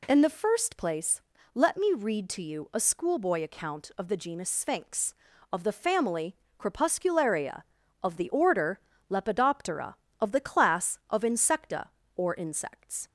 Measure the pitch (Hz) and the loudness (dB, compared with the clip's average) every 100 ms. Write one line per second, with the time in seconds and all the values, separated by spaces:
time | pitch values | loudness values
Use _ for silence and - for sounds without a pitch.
0 | - 285 302 - 427 453 - - 175 156 | 6 6 6 2 0 2 0 -4 -4 -2
1 | - - _ _ _ 240 330 - 415 302 | -2 -4 _ _ _ 2 2 4 2 2
2 | 208 214 190 - 160 151 - - - - | 0 -2 -4 -8 -6 -8 -6 -2 0 0
3 | 339 349 190 170 156 - 160 151 - - | 0 0 0 -2 -4 -6 -8 -8 -10 -10
4 | 180 196 170 170 185 - - 214 - - | -6 -4 -4 -8 -6 -4 -4 -6 -6 -6
5 | - _ _ _ _ 185 196 - 339 370 | -6 _ _ _ _ -2 -2 -2 0 2
6 | 240 165 165 - _ _ 202 - 320 - | 2 -2 -6 -10 _ _ -6 0 0 2
7 | 370 330 262 170 143 - - _ _ _ | 2 4 4 2 -2 -8 -16 _ _ _
8 | 190 170 175 277 359 220 156 196 _ _ | -6 -4 -2 4 4 4 0 -4 _ _
9 | _ 190 220 208 262 277 - 151 127 - | _ -2 -2 2 2 2 -4 -6 -8 -14
10 | _ _ 214 262 - - 214 170 - - | _ _ -2 -2 0 4 4 4 -2 -8
11 | _ 214 233 233 - 311 - 151 - _ | _ -2 0 0 2 0 -2 -8 -8 _
12 | _ - 180 - 165 151 - - _ - | _ -4 -4 -2 -6 -6 -8 -14 _ -12
13 | - | -10